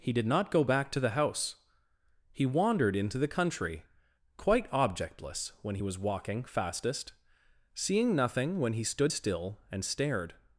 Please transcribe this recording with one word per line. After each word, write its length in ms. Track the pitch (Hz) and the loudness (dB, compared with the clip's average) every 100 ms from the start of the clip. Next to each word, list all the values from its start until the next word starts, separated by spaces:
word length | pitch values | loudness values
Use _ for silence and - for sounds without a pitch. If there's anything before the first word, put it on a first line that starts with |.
He 120 | - | 0
did 120 | 120 | 0
not 240 | 110 156 202 | 2 0 2
go 140 | 175 | 2
back 280 | 131 131 139 | 4 2 0
to 60 | 139 | 0
the 120 | 123 | 0
house. 460 | 123 147 - - - _ _ _ _ _ _ _ | 2 0 0 -6 -6 _ _ _ _ _ _ _
He 100 | - | 0
wandered 520 | 131 143 214 214 110 | 2 4 2 4 4
into 240 | 98 98 127 | 2 0 0
the 80 | 147 | -2
country, 560 | - 175 - 85 80 - _ _ _ _ | 2 0 0 -6 -6 -14 _ _ _ _
quite 320 | - - 240 - | -4 2 2 2
objectless 800 | 131 123 87 82 - 69 - - - | 2 2 0 -8 -8 -10 -8 -10 -8
when 140 | 104 | -6
he 80 | 98 | -2
was 180 | 101 92 | -2 0
walking 460 | 101 95 - 107 | -2 -2 -4 -6
fastest, 680 | 123 - 90 - 117 139 - - _ _ _ _ _ | -4 -2 -2 -2 -4 -4 -10 -18 _ _ _ _ _
seeing 400 | - - 196 240 | -8 0 2 4
nothing 460 | 170 123 - 139 190 | 4 2 2 -2 0
when 140 | 120 | 0
he 100 | 110 | 0
stood 280 | 110 - 143 | -4 2 2
still 480 | - 107 85 92 104 - | 2 -2 -2 -4 -10 -8
and 140 | 98 | -6
stared. 500 | - - 143 113 85 - _ | -6 -2 0 -2 -4 -12 _